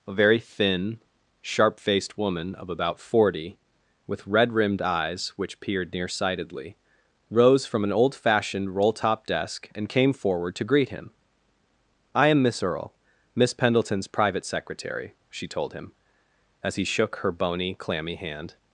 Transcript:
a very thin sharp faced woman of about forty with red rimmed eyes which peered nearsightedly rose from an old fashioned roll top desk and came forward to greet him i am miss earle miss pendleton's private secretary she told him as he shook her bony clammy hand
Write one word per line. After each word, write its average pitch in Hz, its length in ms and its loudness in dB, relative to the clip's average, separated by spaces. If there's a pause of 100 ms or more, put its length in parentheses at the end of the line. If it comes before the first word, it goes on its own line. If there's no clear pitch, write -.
a 101 60 -10
very 107 260 6
thin 101 580 -2 (440)
sharp - 380 0
faced - 380 -2
woman 95 380 -4
of 90 160 -14
about 85 280 -4
forty 92 600 0 (480)
with 101 180 -8
red 110 260 4
rimmed 104 300 2
eyes 87 540 -4
which - 240 -8
peered 92 340 -4
nearsightedly 90 840 -6 (540)
rose 123 380 6
from 107 160 -2
an 101 80 0
old 120 240 2
fashioned 101 600 0
roll 104 180 4
top 110 340 -2
desk 87 480 -4
and 107 120 -6
came 131 240 2
forward 92 440 -2
to - 80 -6
greet 127 260 2
him 82 220 -12 (1040)
i 143 140 6
am 151 120 6
miss 123 220 2
earle 85 320 -4 (400)
miss 120 180 4
pendleton's 113 540 0
private 98 360 0
secretary - 720 -8 (160)
she - 180 -12
told 78 280 -6
him 82 180 -12 (720)
as 98 120 -4
he 98 100 -2
shook - 300 -2
her 98 160 -2
bony 90 420 -4
clammy 82 420 -6
hand 80 400 -12 (180)